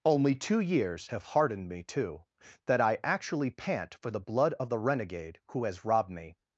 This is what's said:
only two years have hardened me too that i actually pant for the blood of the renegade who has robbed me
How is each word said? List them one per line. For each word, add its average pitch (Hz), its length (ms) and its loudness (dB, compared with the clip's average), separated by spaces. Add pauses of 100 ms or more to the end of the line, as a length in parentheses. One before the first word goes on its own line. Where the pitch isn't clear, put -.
only 143 300 6
two 208 260 0
years 123 500 0
have 113 120 -6
hardened 107 480 0
me 87 140 -8
too 87 400 -6 (420)
that 123 160 4
i 110 220 4
actually 147 480 -2
pant 110 500 -6
for 123 80 -8
the 104 160 -6
blood 135 320 2
of 123 120 -6
the 117 100 -2
renegade 92 720 -4
who 123 160 -4
has 92 180 -6
robbed 110 280 2
me 82 260 -12 (200)